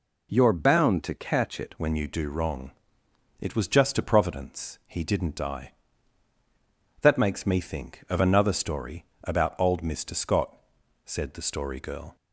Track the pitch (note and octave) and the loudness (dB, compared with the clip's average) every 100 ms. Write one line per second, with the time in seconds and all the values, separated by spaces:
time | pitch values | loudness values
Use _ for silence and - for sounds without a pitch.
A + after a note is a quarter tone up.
0 | _ _ _ G#2+ B2 F2 D2+ E3+ D3 F2+ | _ _ _ 4 4 4 4 4 4 2
1 | - D#2 - C#3 A2+ - - - D#2+ D#2 | 0 -8 -2 -2 -2 -6 -10 -4 -2 0
2 | D2 E2 D2 D2+ E2 C2+ C2 _ _ _ | -2 -4 -4 -2 -4 -4 -12 _ _ _
3 | _ _ _ _ F#2+ A2+ G2 C#3 C3 - | _ _ _ _ -4 -4 2 4 4 0
4 | - G#2+ F#2 C#2+ C2+ - - - _ F2+ | 4 4 4 -6 -12 -14 -16 -18 _ -6
5 | D#2+ G2 E2+ D2 C#2+ C2+ C2 _ _ _ | -2 0 -2 -4 -6 -6 -12 _ _ _
6 | _ _ _ _ _ _ _ _ _ - | _ _ _ _ _ _ _ _ _ 2
7 | D3 C#3 G#2 G2 G2+ F#2 - D2+ C2 - | 4 4 0 0 0 0 0 -10 -10 -16
8 | - F2+ F#2 G2 G#2 F2+ - D2+ B1 D#2+ | -6 2 4 4 4 -2 -4 -6 -8 -12
9 | _ _ - E2 D#2 - F#2 F2+ E2 D2 | _ _ -4 0 0 2 0 2 -2 -6
10 | - - - F#2 C2+ _ _ _ _ _ | -8 -10 0 0 0 _ _ _ _ _
11 | - - C#2+ - - - C#2 C2 - C#2+ | -10 -6 -6 -8 -8 -6 -6 -8 -8 -10
12 | C#2+ _ _ | -12 _ _